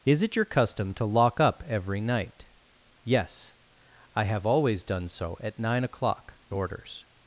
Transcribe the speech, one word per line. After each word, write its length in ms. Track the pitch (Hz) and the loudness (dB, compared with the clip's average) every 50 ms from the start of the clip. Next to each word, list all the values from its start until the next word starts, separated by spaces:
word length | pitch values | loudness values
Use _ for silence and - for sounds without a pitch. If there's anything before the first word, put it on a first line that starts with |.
| _ | _
"Is 200 | 135 147 151 208 | 4 4 4 4
it 120 | 220 - | 0 2
your 100 | 233 214 | 0 0
custom 500 | - - 147 120 - - - 101 95 95 | 2 2 2 2 2 0 -4 -4 -4 -2
to 100 | - 120 | -2 -2
lock 340 | 104 104 117 117 120 - - | 2 4 6 6 6 4 4
up 240 | 156 120 - - - 151 | 2 2 2 -2 -6 -4
every 320 | 117 104 90 95 98 101 | -4 -4 -2 -2 -4 -2
night?" 440 | 107 117 123 113 92 120 - - - - - - _ _ _ _ _ _ _ _ _ | -2 0 0 -2 -2 -4 -10 -20 -20 -20 -20 -20 _ _ _ _ _ _ _ _ _
"Yes. 500 | 113 123 120 85 - - - - - - _ _ _ _ _ _ _ - - - _ _ | 0 2 2 0 -2 -8 -12 -12 -14 -16 _ _ _ _ _ _ _ -20 -20 -20 _ _
I 80 | 110 107 | -2 0
have 240 | 98 110 104 90 | 0 -2 0 2
always 360 | 107 123 156 147 127 107 90 - | 2 2 4 4 2 0 -2 -2
done 240 | - 98 90 87 | -4 -4 -4 -4
so 300 | 87 - - 92 82 90 - | -6 -6 -6 -8 -8 -8 -8
at 180 | - 107 - - | -10 -10 -6 -4
nine 240 | 113 113 120 127 127 | -2 -2 0 0 -2
o'clock 500 | - - - 131 113 - - - - - _ _ _ | -4 -4 -2 -2 -2 -2 -2 -8 -20 -20 _ _ _
orders." 540 | 98 98 95 90 - - - - - - - _ _ _ _ | -4 -4 -4 -4 -6 -12 -14 -16 -18 -18 -18 _ _ _ _